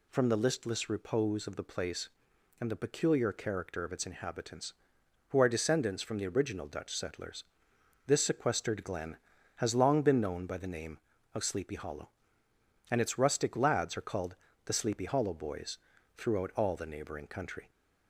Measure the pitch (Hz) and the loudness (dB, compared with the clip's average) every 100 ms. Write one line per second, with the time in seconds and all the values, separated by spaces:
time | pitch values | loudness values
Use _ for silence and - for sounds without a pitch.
0 | _ - 127 110 123 - 117 113 - 104 | _ 2 4 4 2 0 -4 -4 -2 -4
1 | - 117 107 104 104 98 92 - 90 87 | 0 0 2 0 -4 -8 -8 -4 -4 -4
2 | - _ _ _ _ _ 120 110 117 - | -10 _ _ _ _ _ -4 -4 -6 0
3 | 165 151 113 - 117 95 82 - 85 90 | 4 4 2 0 -2 -2 -4 -6 -6 -6
4 | 95 87 90 85 - 80 - _ _ _ | -8 -6 -8 -8 -12 -12 -12 _ _ _
5 | _ _ _ 139 123 113 - 160 113 95 | _ _ _ 4 6 4 2 2 2 -2
6 | - 107 95 90 143 95 73 78 - - | -4 -4 0 2 2 -2 -6 -8 -6 -6
7 | 82 - 85 - - _ _ _ _ _ | -6 -10 -12 -14 -18 _ _ _ _ _
8 | - 143 - - 123 113 - 101 92 87 | 2 2 2 0 0 0 -2 -4 -4 -6
9 | 80 78 _ _ _ - 120 120 131 151 | -6 -10 _ _ _ -4 0 4 6 6
10 | 143 135 101 87 90 92 92 82 80 78 | 6 6 2 -2 -4 -6 -6 -6 -8 -12
11 | _ _ _ 110 - 101 87 101 92 73 | _ _ _ -6 -4 -4 -6 -8 -6 -8
12 | 78 _ _ _ _ _ _ _ - 120 | -12 _ _ _ _ _ _ _ -2 0
13 | 110 - 135 - 143 123 135 110 85 - | 2 4 4 4 -2 2 4 4 0 -6
14 | - 107 90 - _ _ - - 117 101 | -4 -4 -4 -8 _ _ -4 0 0 -2
15 | 92 135 101 80 78 76 - - _ _ | 0 0 0 -2 -6 -6 -8 -12 _ _
16 | _ - - 104 92 - 104 82 80 76 | _ -4 0 0 0 0 0 -2 -6 -8
17 | 76 76 71 - 87 - - _ _ _ | -10 -10 -8 -8 -8 -10 -14 _ _ _